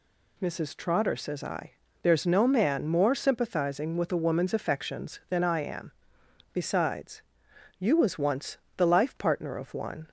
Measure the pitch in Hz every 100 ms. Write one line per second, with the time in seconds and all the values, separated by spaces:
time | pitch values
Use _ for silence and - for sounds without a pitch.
0 | _ _ _ _ 180 - 151 - - 175
1 | 220 131 - 143 131 80 - _ _ _
2 | 170 160 175 180 247 269 160 139 151 170
3 | 208 277 277 247 240 160 139 135 156 170
4 | 170 175 160 165 180 220 - 139 - 127
5 | 135 - _ 180 175 165 131 - - _
6 | _ _ _ _ _ 185 - 190 156 85
7 | - - _ _ _ - - _ 185 330
8 | 220 - 143 139 - - _ - 170 175
9 | 254 _ 190 143 147 104 - 131 - -
10 | 160